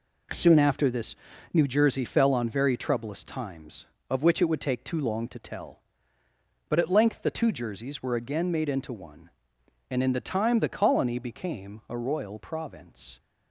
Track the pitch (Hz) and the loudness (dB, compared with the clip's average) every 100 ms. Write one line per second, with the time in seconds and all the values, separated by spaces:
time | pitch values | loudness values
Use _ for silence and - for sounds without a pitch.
0 | _ _ _ - 175 156 143 - 139 120 | _ _ _ 2 6 8 6 2 0 0
1 | 110 - - - - 170 139 131 147 139 | -6 -8 -18 -20 0 2 2 4 2 2
2 | 123 - 139 127 117 135 139 123 - 120 | 0 4 4 4 0 0 0 0 0 -2
3 | 110 101 - 135 104 82 76 - - _ | -2 -10 -10 -8 -8 -10 -16 -18 -20 _
4 | _ 131 156 165 165 156 151 127 - 160 | _ 2 2 2 0 0 -2 -4 -4 -4
5 | 131 110 117 120 - 104 78 69 _ _ | -2 -2 -6 -10 -12 -12 -12 -16 _ _
6 | _ _ _ _ _ _ _ 156 165 196 | _ _ _ _ _ _ _ 0 4 4
7 | 226 - 147 - 233 147 117 101 123 147 | 4 2 -4 0 0 0 -6 -6 -10 -8
8 | 127 120 120 151 180 165 151 135 131 110 | -2 -2 -2 -2 0 0 0 -2 -4 -10
9 | 82 76 80 _ _ _ _ _ _ 123 | -12 -18 -20 _ _ _ _ _ _ 0
10 | 131 127 - 190 220 233 156 - 220 254 | 0 0 -2 0 2 2 0 2 2 4
11 | 123 120 120 - - 104 98 104 - 120 | 0 -2 -6 -8 -6 -6 -10 -14 -8 -6
12 | 120 151 104 107 - 160 151 156 165 - | -4 -4 -6 -10 -8 -8 -8 -12 -18 -18
13 | - - _ _ _ | -18 -18 _ _ _